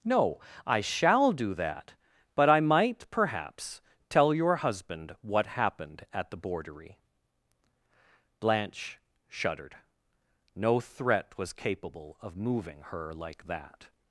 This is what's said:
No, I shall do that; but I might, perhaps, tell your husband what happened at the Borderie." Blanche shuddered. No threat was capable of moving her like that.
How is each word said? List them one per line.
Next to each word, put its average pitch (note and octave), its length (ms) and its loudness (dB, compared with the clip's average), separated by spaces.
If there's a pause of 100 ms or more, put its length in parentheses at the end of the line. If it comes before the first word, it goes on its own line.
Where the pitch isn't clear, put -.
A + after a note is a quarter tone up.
No, G3+ 360 2 (260)
I A2 160 2
shall A#3 500 4
do A#2 220 -2
that; D#2 400 -6 (400)
but C#3+ 160 6
I D3+ 100 8
might, D#3+ 520 2
perhaps, A2+ 720 -4 (280)
tell D3+ 240 6
your E3 240 2
husband F2+ 640 -6
what G#2+ 240 2
happened E2 680 -4
at F#2+ 200 -6
the F#2 60 -10
Borderie." E2 640 -8 (1400)
Blanche G#2+ 600 -2 (280)
shuddered. D2 500 -6 (800)
No A2+ 240 2
threat A#2 580 -2
was F#2 160 -6
capable D#2+ 680 -8
of F#2 160 -12
moving F#2+ 460 -4
her D#2+ 320 -10
like E2 320 -12
that. D#2+ 460 -10 (180)